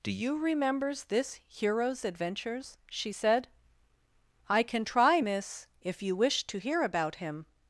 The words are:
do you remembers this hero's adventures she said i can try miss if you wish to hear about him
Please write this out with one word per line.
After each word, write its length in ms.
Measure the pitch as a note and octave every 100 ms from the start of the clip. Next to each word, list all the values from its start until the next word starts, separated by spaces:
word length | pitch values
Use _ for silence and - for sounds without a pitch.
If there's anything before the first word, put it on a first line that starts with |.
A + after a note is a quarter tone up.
do 80 | G#3+
you 260 | F#3+ A#3+ D4+
remembers 640 | D#4+ D4+ C4+ C4+ C#4 C#4
this 340 | - G#3+ C4+ - _
hero's 560 | - G#3 G#3+ B3 B3+
adventures 760 | G#3 E3+ E3+ G3+ A#3 A#3+ C4+ - _
she 220 | - A3
said 400 | G3 A3 A#3 B3 _ _ _ _ _ _ _ _ _ -
i 160 | G#3
can 220 | A#3 A#3
try 360 | A3 B3 B3+ E4+
miss 500 | G#3+ G3 - - - _
if 220 | F3+ F3+
you 120 | G3
wish 280 | F#3 B3+ - -
to 100 | G3
hear 240 | G#3+ E4
about 320 | B3 E3+ D#3
him 300 | - E3 D3+ D#3+ _